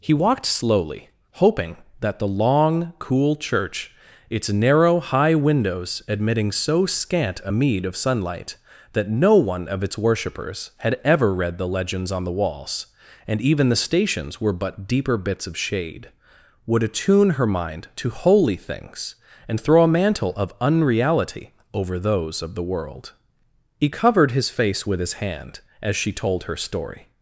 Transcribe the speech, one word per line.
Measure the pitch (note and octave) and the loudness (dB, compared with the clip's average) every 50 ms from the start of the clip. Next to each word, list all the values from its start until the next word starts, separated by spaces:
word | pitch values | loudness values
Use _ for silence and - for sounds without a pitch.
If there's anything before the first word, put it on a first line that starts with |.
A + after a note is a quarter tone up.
| - | 2
He | - D#3 | 2 2
walked | D3 E3+ A3 C4 B3+ - | 2 4 2 0 0 -2
slowly, | - - - C3 A2+ A2 G2 E2 D2+ C2+ - - _ _ _ _ _ _ | -4 -2 -2 2 2 2 2 2 -2 -8 -12 -14 _ _ _ _ _ _
hoping | - F3 A3 A3 - F2 E2 E2+ - - - - - | 4 4 4 4 2 -6 -6 -10 -16 -20 -20 -10 -4
that | - G#2+ G2 | -4 -4 -2
the | - G#2+ | -2 -2
long, | G2+ G2 G2 G#2+ B2 C#3 D3 D3+ D#3 E3 E3+ E3+ E3+ - | -2 0 2 2 4 4 4 4 4 2 0 -2 -6 -10
cool | _ - - B2+ C3 C#3 D3 D3+ | _ -4 0 2 2 2 2 0
church, | D3+ - - B2+ G#2 G2 F2+ - - - - - _ - - - - _ - | -2 -2 -2 0 0 -2 -2 -6 -10 -12 -12 -18 _ -20 -20 -20 -20 _ -6
its | B2 G#2+ - - | -6 -4 -2 0
narrow | G2+ G#2 A2+ B2+ C#3+ D#3 E3+ E3+ F3 F3 | 0 2 4 4 6 6 6 4 2 0
high | - - C3 C3 D3 D#3+ E3 | 0 0 0 2 4 4 4
windows | D#3 C#3 D3+ D3+ C#3 A2 F#2+ F2+ F#2 F2+ - - - - | 4 4 4 2 2 2 0 -2 -4 -6 -8 -8 -10 -4
admitting | - G#2+ G#2 G#2+ A2 A2+ A2+ G#2 G#2 | -4 -2 0 0 0 2 2 0 0
so | G2 - - - D3+ F3 F#3+ | -2 -2 0 2 2 2 2
scant | F3+ - - - - F3+ F3 C#3 G2 F2+ - - | 2 0 -2 -2 0 0 0 0 -2 -4 -6 -6
a | G2 | -2
meed | G2+ A2+ C#3 C#3+ A2 F#2+ F2+ | 0 2 2 2 2 0 -2
of | F#2 F2+ | -4 -6
sunlight | - - C3 B2+ A2+ F#2 F2 F2 F2 F2+ - - _ _ _ - - - _ - | -2 -2 0 0 0 -2 -4 -6 -8 -12 -14 -16 _ _ _ -20 -20 -20 _ -4
that | A2 G2+ G2 | -2 -2 0
no | A2 A#2 E3 G3+ A3 | 0 2 4 6 6
one | G3 C3 F#2+ F2+ F2+ F2 | 6 4 4 -2 -4 -4
of | - G2 F#2+ G2+ | -4 -4 -4 -4
its | F#2+ - | -4 -4
worshippers | - G#2 A#2 A2+ - - - - - - D#2+ G2+ - - - _ | 0 2 2 2 0 -2 -8 -8 -8 -10 -10 -10 -10 -12 -14 _
had | _ - A2+ B2+ - - | _ -2 -2 -2 0 2
ever | C#3 E3 D#3 B2+ G2+ F#2+ | 2 2 4 4 2 2
read | F2+ F2+ E2+ F2 | 0 -2 -2 -2
the | F2 F#2 | -4 -4
legends | F2+ F#2+ F#2 F#2 - - F#2 F#2 F#2 | -2 -2 -4 -4 -4 -4 -4 -4 -4
on | F#2+ F#2 F2+ | -4 -4 -4
the | F2 | -4
walls, | F2 G2 G#2 E2+ D2 C#2 C#2 - - - - _ _ _ - - - - _ | -2 -2 -2 -2 -4 -8 -10 -8 -8 -8 -10 _ _ _ -20 -20 -20 -16 _
and | - G#2+ G#2+ | -4 -4 0
even | A#2 C#3 D#3+ C#3+ C#3 | 2 2 2 4 2
the | B2 A#2+ | 2 2
stations | - - - - F3 G#3+ - - - D2 D2+ - - | 0 0 0 0 0 0 0 -4 -6 -6 -10 -8 -2
were | A2 G#2+ F#2+ | -2 -2 -2
but | F2 G2 F#2+ - - G2 | -2 -6 -8 -8 -10 -6
deeper | F#2+ B2 C3+ C3 C3+ B2 | -2 -2 -2 0 0 -2
bits | G#2 F2+ G2+ F#2+ - - | -2 -2 -6 -6 -6 -8
of | F#2+ E2 | -10 -8
shade, | - - - G#2+ F#2+ E2+ E2 F2 - A#2+ - _ _ _ _ _ - _ _ _ _ _ | -8 -6 -4 -4 -6 -6 -8 -12 -16 -20 -20 _ _ _ _ _ -20 _ _ _ _ _
would | - A2+ A#2 | 0 0 2
attune | A2+ G#2+ - - - - G3 G3+ G3+ G3 | 2 0 -4 -2 2 4 6 6 6 4
her | D#3 C3 B2+ | 2 0 0
mind | G#2+ G2 F2+ E2+ E2 D#2 D#2+ - - _ | 0 0 -2 -4 -6 -8 -12 -16 -16 _
to | - - B2 | -6 -6 -6
holy | - - - F3 G3+ G#3+ F3 A#2 F2+ | -6 0 4 4 6 6 4 2 0
things, | - - - C#2 - - - - - - - - _ _ _ - - - - | -2 -6 -10 -10 -10 -10 -16 -14 -12 -12 -14 -14 _ _ _ -20 -18 -8 -6
and | A2 A2 | -4 -2
throw | - - D#3 E3 E3 | 2 4 6 6 6
a | E3 D#3+ | 6 4
mantle | E3+ F#3+ G#3 G#3 - - F#2 - | 4 2 2 0 0 -2 -4 -2
of | G2+ G2+ F2+ - _ | -2 -4 -4 -2 _
unreality | B2 C#3 D#3+ E3 D#3+ C#3 A#2 A2 A#2+ D3 E3 C#3 F#2 - - - - - _ _ _ _ - | 0 2 2 2 2 2 2 2 2 2 0 0 -2 -4 -6 -14 -16 -16 _ _ _ _ -4
over | G#2 F#2+ F2+ F#2 F2+ | -4 -4 -2 -4 -2
those | F2+ G#2+ G#2+ F#2 D#2+ D#2+ D#2+ - | 0 0 0 0 -2 -4 -6 -8
of | E2 D#2+ F2+ | -8 -8 -8
the | F2 F2 | -6 -4
world. | F2+ F#2 E2+ D2+ C#2+ C2+ C2 - - _ _ _ _ _ _ _ _ _ _ _ _ _ _ | -4 -4 -4 -6 -8 -12 -16 -18 -20 _ _ _ _ _ _ _ _ _ _ _ _ _ _
He | D3 D3 | -2 -2
covered | - - - A#3+ A3 G3 D3+ C3 | 0 2 2 4 6 6 4 4
his | A#2 C3+ A#2+ - | 4 -2 -2 -2
face | - - - G2+ F#2+ - - | -2 0 0 0 0 -2 -2
with | G#2 G2 F2 | -2 -2 -2
his | F2 - - | -2 -6 -4
hand | - G#2+ G2 E2 C#2+ C2 B1 - - _ _ _ _ | -6 -6 -6 -6 -8 -12 -16 -18 -20 _ _ _ _
as | - G#2+ F#2+ | -4 -4 -4
she | - - G#2+ | -2 -4 -4
told | F#2+ - - G#2 F#2 F2 - | -4 -4 -2 -2 -2 -2 -4
her | - D#2+ | -8 -8
story. | - - - - F2 D2 G#1 G1+ - - _ _ _ | -6 -6 -6 -6 -6 -6 -8 -12 -16 -20 _ _ _